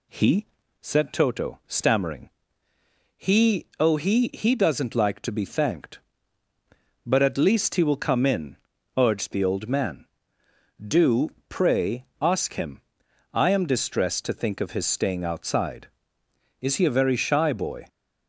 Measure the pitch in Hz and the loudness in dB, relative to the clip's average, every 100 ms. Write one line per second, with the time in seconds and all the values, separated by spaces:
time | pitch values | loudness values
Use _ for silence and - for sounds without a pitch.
0 | _ - 110 185 - _ _ _ - 151 | _ 0 2 2 -4 _ _ _ 0 0
1 | 147 - 139 113 71 - _ - 135 110 | 0 0 0 0 -6 -8 _ -2 2 2
2 | 87 69 - _ _ _ _ _ _ _ | 0 -6 -12 _ _ _ _ _ _ _
3 | _ _ - 208 226 208 - - 160 156 | _ _ 0 2 2 0 -6 0 2 2
4 | 160 226 240 - 226 247 185 143 123 120 | 2 2 0 -2 -2 2 2 2 -2 2
5 | 104 101 - 107 98 - 143 80 - - | 0 0 -4 -4 -4 0 -2 -2 -12 -20
6 | _ _ _ _ _ _ _ _ _ _ | _ _ _ _ _ _ _ _ _ _
7 | 120 131 135 131 170 226 - - 151 135 | 0 2 2 4 2 2 0 0 0 0
8 | - 123 135 104 73 - _ _ _ - | 0 2 2 0 -6 -14 _ _ _ 0
9 | 120 104 - 98 95 95 107 139 110 69 | 2 2 -4 -2 0 -2 -4 -4 -4 -8
10 | - _ _ _ _ _ _ _ 107 160 | -20 _ _ _ _ _ _ _ -2 2
11 | 156 117 156 _ _ - 185 110 90 123 | 4 2 0 _ _ -2 0 2 0 -4
12 | - _ 160 185 - - 110 67 _ _ | -10 _ -2 0 -4 -6 -8 -8 _ _
13 | _ _ _ - 147 196 165 127 - 113 | _ _ _ 0 2 2 0 -2 -2 -2
14 | 90 - - 101 110 98 95 104 - - | -2 -2 -6 -4 -4 -4 -4 -4 -4 -2
15 | 101 92 85 85 - 120 82 62 - _ | -2 -2 -4 -4 -2 -2 -2 -8 -18 _
16 | _ _ _ _ _ _ 135 135 170 123 | _ _ _ _ _ _ -6 0 2 2
17 | 135 123 - 147 160 110 82 64 - _ | 2 0 0 0 0 -2 -6 -6 -14 _
18 | _ _ | _ _